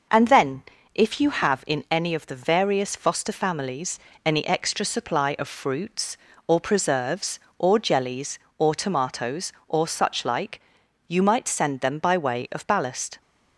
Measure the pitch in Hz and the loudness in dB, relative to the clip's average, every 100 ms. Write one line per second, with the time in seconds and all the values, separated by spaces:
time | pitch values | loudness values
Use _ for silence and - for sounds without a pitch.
0 | _ 220 226 175 143 131 - _ _ - | _ 4 8 6 6 -4 -14 _ _ 0
1 | 220 - - - 156 135 - 151 - 165 | 0 2 0 2 0 0 -2 -4 0 -2
2 | 170 160 - 135 123 170 202 196 202 - | 0 -4 -6 -6 0 2 2 0 -2 0
3 | 165 - - - 190 165 131 127 180 - | -2 0 -6 -2 -2 -2 -6 -6 -8 -10
4 | - - 160 151 - - - - 202 233 | -14 -4 0 0 0 -2 -2 -4 -4 -4
5 | - 156 139 143 139 - 139 131 208 - | -2 0 0 -2 -8 -6 -4 -4 -6 -6
6 | - - - - - 170 - 202 - 131 | -8 -10 -18 -12 0 0 4 2 2 0
7 | 123 180 - - _ _ 180 220 - 143 | 0 -4 -6 -8 _ _ 2 4 4 0
8 | 127 127 143 - _ _ 156 151 208 160 | 0 -6 -8 -10 _ _ 0 2 -2 0
9 | 127 - 120 147 - _ _ 156 160 - | -2 -4 -6 -6 -10 _ _ -2 0 0
10 | 190 - 131 120 202 - _ _ _ _ | -2 0 -2 -2 -4 -12 _ _ _ _
11 | _ 175 196 240 - - 151 135 131 151 | _ 2 4 2 0 -2 -2 0 -4 0
12 | 175 185 139 120 123 - - 202 131 - | 0 2 0 -2 -6 -10 -2 -2 -2 -6
13 | - - _ _ _ | -10 -12 _ _ _